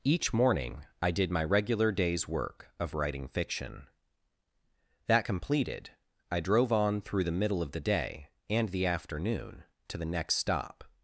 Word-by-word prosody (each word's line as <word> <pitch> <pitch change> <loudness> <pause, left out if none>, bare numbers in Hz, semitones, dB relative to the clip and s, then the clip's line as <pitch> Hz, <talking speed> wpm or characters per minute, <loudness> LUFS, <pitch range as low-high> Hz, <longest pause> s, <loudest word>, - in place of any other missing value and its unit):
Each 155 +2 +3
morning 75 - +2
I 85 0 +2
did 95 +1 +1
my 85 -3 +1
regular 105 +5 +3
day's 85 -4 +1
work - - -5
of - - -4
writing 75 -3 -2
fiction. - - -5 1.2
That - - +5
completed, 135 +9 -1 0.4
I 90 - +1
drove 115 +8 +3
on 105 -1 +3
through 95 -1 -1
the 85 - -1
middle 95 0 +1
of 70 - -5
the - - -5
day 75 -1 -1 0.2
and 110 0 +1
the 95 0 0
afternoon 85 +4 -3 0.2
to - - -6
the 85 - -4
next 85 0 +1
stop. - - -2
95 Hz, 160 wpm, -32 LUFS, 80-110 Hz, 1.2 s, That